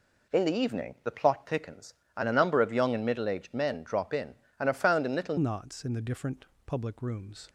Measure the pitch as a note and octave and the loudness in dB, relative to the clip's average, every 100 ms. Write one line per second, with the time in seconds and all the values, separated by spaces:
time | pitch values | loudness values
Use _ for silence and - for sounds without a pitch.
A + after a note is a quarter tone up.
0 | _ _ _ E3 F3 F#3+ B3 G#2 A#1+ - | _ _ _ 2 2 2 0 -2 -6 -6
1 | A#2+ - C#3+ C#3 - D#3 - - - _ | -8 2 2 2 -4 -6 -6 -18 -20 _
2 | _ - A2+ B2 F3 D3+ A2 A2+ B2+ A2+ | _ -4 2 4 6 6 4 4 2 2
3 | A2+ A#2+ G#2+ F#2+ - A#2+ D3 F2 D#2+ G#2 | 0 0 0 -2 -4 -2 -2 -4 -4 -4
4 | G2 D3 E2 - _ _ B2 C3+ F#3 E3 | -2 -6 -6 -14 _ _ -2 2 4 4
5 | C3 C#3 F3+ D3+ C3 G#2 - - B2+ A#2 | 0 -2 -2 0 0 -2 -8 -10 -6 -4
6 | A2+ B2 C#3 C3 - _ - C3+ A2+ - | -4 -6 -6 -8 -14 _ -8 -6 -6 -6
7 | B2 A2 G2 G#2+ - | -6 -6 -10 -16 -18